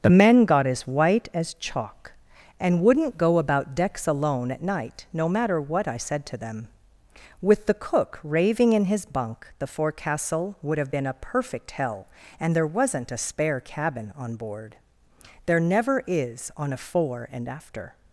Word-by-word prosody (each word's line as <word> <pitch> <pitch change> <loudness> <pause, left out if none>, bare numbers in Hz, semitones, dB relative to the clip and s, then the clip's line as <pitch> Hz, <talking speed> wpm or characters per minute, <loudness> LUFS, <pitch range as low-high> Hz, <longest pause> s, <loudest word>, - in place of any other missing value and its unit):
The - - +6
men 220 +6 +10
got 145 -8 +5
as 130 -1 -2
white 160 - +3
as 165 -1 -3
chalk, 165 - -8 0.5
and 175 -2 +2
wouldn't 260 - +4
go 170 0 +5
about 140 -4 0
decks 180 -1 -2
alone 140 -5 0
at 130 - -8
night, 195 -1 -5
no 160 0 0
matter 200 -4 +1
what 170 +8 -2
I - - -4
said 145 +4 -5
to 125 - -8
them. 110 -1 -10 0.7
With 210 +2 +4
the 210 - +4
cook - - -1
raving 210 +10 +4
in 210 -2 +4
his 205 0 -1
bunk 120 -3 -6
the 140 - -5
forecastle 155 +5 -3
would 155 0 -2
have 145 -1 -4
been 140 -2 -2
a 130 - -2
perfect 250 - -5
hell, - - -5 0.3
and 165 +1 0
there 160 -1 +3
wasn't 175 - -1
a 120 - -7
spare 150 +2 -1
cabin 120 -9 -6
on 120 -3 -8
board. 110 -1 -11 0.7
There 170 -1 +4
never 230 +10 +2
is 130 -9 -3
on 145 -3 -4
a 130 - -6
fore 130 -9 -3
and 120 -1 -8
after. - - -12
160 Hz, 175 wpm, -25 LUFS, 130-190 Hz, 0.7 s, men